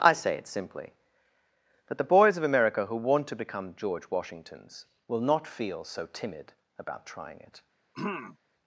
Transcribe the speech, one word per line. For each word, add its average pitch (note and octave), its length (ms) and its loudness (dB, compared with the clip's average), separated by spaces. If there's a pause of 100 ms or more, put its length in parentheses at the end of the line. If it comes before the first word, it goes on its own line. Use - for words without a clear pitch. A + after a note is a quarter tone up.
I E3 100 10
say G#2 200 0
it - 140 -8
simply - 460 -10 (920)
that - 120 -8
the C#3+ 40 0
boys F#3+ 320 8
of E3+ 80 -2
America A2+ 440 4
who A2+ 80 -4
want C3+ 320 0
to - 80 -8
become G2 420 -8
George F#2 320 -4
Washingtons E2 760 -8 (220)
will A#2 140 -2
not D3+ 240 2
feel F#2 380 -8
so E2+ 280 -10
timid D#2+ 420 -12 (260)
about - 260 -12
trying D#2 320 -14
it. - 240 -20 (1040)